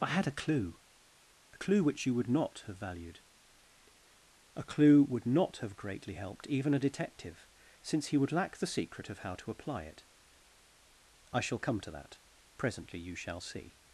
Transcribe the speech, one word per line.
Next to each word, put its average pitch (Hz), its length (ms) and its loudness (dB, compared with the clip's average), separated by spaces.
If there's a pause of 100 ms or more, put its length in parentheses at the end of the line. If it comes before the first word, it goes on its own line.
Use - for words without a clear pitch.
I 139 60 0
had 160 200 2
a 143 40 0
clue 123 480 -2 (720)
a - 40 -20
clue 196 260 4
which - 220 2
you 127 100 2
would 120 140 2
not 143 380 2
have 95 100 -10
valued 87 440 -10 (1300)
a - 80 -8
clue 147 400 8
would 120 240 2
not 143 320 2
have 101 180 -8
greatly 101 380 -8
helped 98 340 -10
even 143 260 2
a 139 60 2
detective, - 680 -4 (340)
since - 260 -2
he 147 100 2
would 135 140 4
lack 180 260 -2
the 190 80 -2
secret - 440 -6
of 101 100 -10
how 92 160 -6
to - 160 -10
apply 107 320 -6
it. 78 200 -16 (1300)
I 123 80 2
shall 113 200 -2
come 113 220 -2
to - 100 -14
that, 71 260 -16 (400)
presently 90 420 -4
you 87 140 -10
shall 87 260 -8
see. - 360 -14 (180)